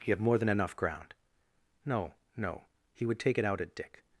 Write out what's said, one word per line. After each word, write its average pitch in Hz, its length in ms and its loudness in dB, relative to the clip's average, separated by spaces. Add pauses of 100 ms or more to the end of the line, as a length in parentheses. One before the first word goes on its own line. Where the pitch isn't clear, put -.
You 113 60 2
have 95 80 2
more 117 180 4
than 110 120 2
enough 101 260 0
ground." 80 380 -4 (720)
"No, 110 280 -2 (220)
no. 92 300 -6 (280)
He - 120 -6
would 113 140 -2
take - 180 2
it 110 80 2
out 98 160 0
at 80 140 -6
Dick. - 280 -12 (160)